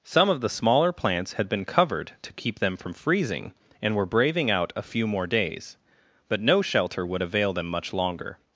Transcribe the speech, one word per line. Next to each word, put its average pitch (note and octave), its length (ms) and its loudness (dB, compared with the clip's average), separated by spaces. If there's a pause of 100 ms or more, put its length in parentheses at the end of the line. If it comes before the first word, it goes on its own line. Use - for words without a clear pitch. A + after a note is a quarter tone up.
Some F#3 260 4
of D3+ 120 0
the A2+ 80 0
smaller C3 420 2
plants F#2 420 -2
had G2+ 140 -2
been G2 160 -2
covered G2 500 0 (100)
to - 100 -16
keep - 260 -6
them F#2+ 160 0
from F2+ 180 -10
freezing, A#2+ 600 -2 (300)
and G#2+ 120 0
were G2+ 120 0
braving C3+ 420 2
out F2+ 260 0
a G#2+ 60 -4
few A2+ 240 -2
more G2 220 -2
days, F#2+ 500 -2 (500)
but G#2 140 0
no E3+ 220 4
shelter F#2 420 0
would F2+ 160 -2
avail G2 320 0
them E2+ 140 -4
much E2+ 260 -4
longer. F#2 460 -4 (160)